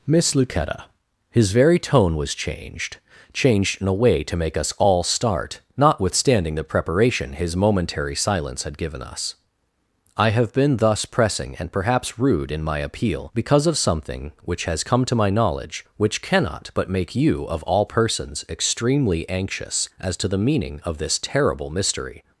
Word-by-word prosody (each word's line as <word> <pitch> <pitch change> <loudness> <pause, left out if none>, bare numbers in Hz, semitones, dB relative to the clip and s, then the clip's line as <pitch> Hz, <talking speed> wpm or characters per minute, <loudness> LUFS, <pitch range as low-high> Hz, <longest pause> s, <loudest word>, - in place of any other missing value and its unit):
"Miss 160 +2 +4
Lucetta," 130 -4 -1 0.4
his 115 -5 +3
very 135 - +6
tone 115 - +3
was 75 -2 -3
changed, - - -7 0.4
changed 95 -1 +2
in 95 - -2
a 95 - +2
way 120 +6 +3
to 85 - -5
make 80 -1 -3
us - - 0
all 90 -3 +3
start - - -1 0.2
notwithstanding 80 -2 +3
the 80 - -3
preparation 65 -1 0
his 85 +3 -4
momentary 90 -8 0
silence 65 -2 -1
had - - -11
given - - -7
us - - -6 0.8
"I 105 +3 +4
have 115 0 +1
been 135 0 +3
thus 110 -1 +2
pressing 65 -1 -1
and - - -8
perhaps 125 +1 -1
rude 115 - +1
in 75 +1 -5
my 80 -1 -3
appeal, 70 -1 -4
because 145 +7 +3
of 165 -4 +2
something 75 - -2
which 85 0 -4
has 85 -3 -1
come 125 0 +2
to 125 - -1
my 105 -3 +3
knowledge 105 -1 -1
which - - 0
cannot - - 0
but - - -2
make 95 -2 -3
you - - +1
of - - -5
all 105 0 +2
persons 115 0 -1
extremely 115 - 0
anxious 95 +2 -2
as 95 -1 -4
to 105 - -1
the 100 +1 -1
meaning 120 - -1
of 85 -3 -5
this - - 0
terrible 70 - 0
mystery. - - -2
95 Hz, 170 wpm, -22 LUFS, 80-120 Hz, 0.8 s, very